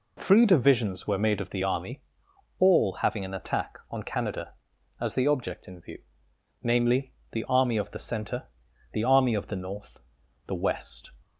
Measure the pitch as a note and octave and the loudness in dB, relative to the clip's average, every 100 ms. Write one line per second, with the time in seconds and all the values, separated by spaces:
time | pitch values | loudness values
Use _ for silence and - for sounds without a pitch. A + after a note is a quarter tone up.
0 | _ - - G#3+ A3+ D#3 A#2+ A#2 A2 F#2 | _ -16 4 6 6 6 6 4 0 -4
1 | - G2 A2 G2+ F#2+ G2 F#2+ F2 F#2 C3 | -2 0 0 0 -2 -2 -2 -2 -4 -12
2 | _ _ _ _ _ _ F#3+ E3+ G#2 - | _ _ _ _ _ _ 4 4 2 0
3 | G#2+ G#2 F#2+ F#2+ - A2+ - - _ A2+ | -2 -2 -6 -6 -2 -4 -4 -14 _ -8
4 | - B2+ A2+ F2+ E2 - _ _ _ _ | -4 -4 -2 -4 -10 -14 _ _ _ _
5 | A#2 - C3+ D3 G#2+ F2 - F2+ - E2 | -4 0 0 0 -2 -10 -12 -14 -12 -14
6 | _ _ _ _ _ _ A#2 A#2+ A#2+ B2+ | _ _ _ _ _ _ -2 0 2 0
7 | C3+ _ _ A2+ A2+ B2+ B2+ A2+ G2+ G#2+ | -2 _ _ -6 0 0 2 0 -2 -6
8 | - A2 G#2 B2 - _ _ _ _ G#2+ | -4 -4 -4 -8 -8 _ _ _ _ -2
9 | A#2 C3+ C3 G#2+ - G2 F2+ G2+ - - | 2 4 4 0 -2 -6 -6 -8 -10 -20
10 | _ _ _ _ - F#2 F#2 - - - | _ _ _ _ -8 -2 0 0 -4 -6
11 | - - _ | -10 -20 _